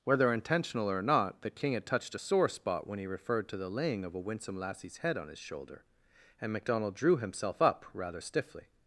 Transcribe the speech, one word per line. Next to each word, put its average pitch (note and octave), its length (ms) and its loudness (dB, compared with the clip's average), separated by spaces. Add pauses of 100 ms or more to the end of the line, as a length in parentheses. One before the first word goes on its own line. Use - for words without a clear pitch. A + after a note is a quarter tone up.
Whether C3 300 6
intentional A#2 560 0
or F#2+ 140 2
not, A2+ 400 2
the G#2+ 80 -4
king C#3+ 220 0
had G#2+ 120 -2
touched - 300 -2
a G#2 40 -6
sore F#3+ 300 4
spot - 400 -2
when G2+ 120 -4
he F#2+ 60 -4
referred G2+ 440 -2
to G2+ 80 -6
the F#2 120 -4
laying A2 360 -2
of F2 100 -8
a F#2 40 -4
winsome G2 380 -6
lassie's F#2+ 400 -6
head E3 200 -2
on D2+ 100 -6
his D2 120 -14
shoulder, - 440 -10 (560)
and A2 140 -2
MacDonald G#2+ 420 0
drew D#3+ 220 4
himself G2 440 -2
up - 320 4
rather F2 280 -6
stiffly. - 480 -4 (180)